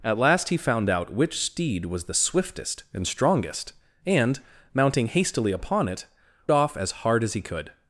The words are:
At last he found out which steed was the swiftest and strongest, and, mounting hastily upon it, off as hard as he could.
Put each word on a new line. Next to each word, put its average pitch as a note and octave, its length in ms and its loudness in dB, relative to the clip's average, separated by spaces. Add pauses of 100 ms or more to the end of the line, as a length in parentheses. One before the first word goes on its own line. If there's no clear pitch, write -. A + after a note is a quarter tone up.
At A2 140 0
last D3 320 4
he F3 80 0
found A2+ 320 2
out F2 240 0
which C#3+ 260 0
steed G#2+ 460 -2
was E2+ 200 -4
the F2+ 80 -8
swiftest - 720 -2 (100)
and F#2 140 -4
strongest, C3 680 0 (320)
and, D#3 340 2 (340)
mounting C3+ 340 2
hastily B2+ 440 0
upon D#3+ 360 -2
it, F#2 180 -8 (460)
off D3 260 2
as - 260 -6
hard A2+ 200 2
as A2 120 -4
he G#2 60 -2
could. D#2+ 300 -8 (180)